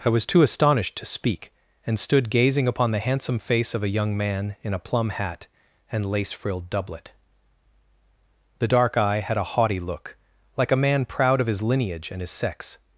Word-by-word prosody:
I 120 - +3
was 115 -1 +2
too 175 - +5
astonished 145 - +4
to - - -5
speak - - -1 0.3
and 110 -2 0
stood 135 +1 +3
gazing 130 +3 +3
upon 120 -1 +1
the 105 - 0
handsome 130 +1 0
face 115 +2 0
of 110 - -3
a 100 - 0
young 105 0 -1
man 105 0 -3
in 105 - -4
a 95 - -3
plum 115 +5 -2
hat 95 -4 -6 0.4
and 110 -2 -2
lace 100 0 -1
frilled 90 -3 -6
doublet. 95 -5 -7 1.5
The 115 - +1
dark 125 0 +3
eye 105 0 +2
had 110 +2 -4
a 100 - 0
haughty 105 -2 0
look, 90 0 -9 0.4
like - - 0
a 130 - +5
man 140 0 +2
proud 130 +2 +2
of 125 - 0
his 110 -2 -1
lineage 110 -9 -2
and 95 - -9
his 90 - -3
sex. - - -2
110 Hz, 195 wpm, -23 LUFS, 100-125 Hz, 1.5 s, too